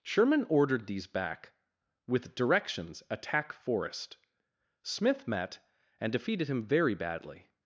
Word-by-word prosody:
Sherman 285 +1 +5
ordered 130 -8 +4
these 95 -2 -6
back, 95 -4 -5 0.5
with 125 0 -1
directions 125 -2 +1
attack 150 0 -1
Forrest. - - -4 0.6
Smith 270 +5 +1
met - - -3 0.4
and - - -2
defeated 220 -9 -1
him 135 -4 -1
very 145 +2 +3
badly. 85 -2 -7
135 Hz, 120 wpm, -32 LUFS, -, 0.6 s, Sherman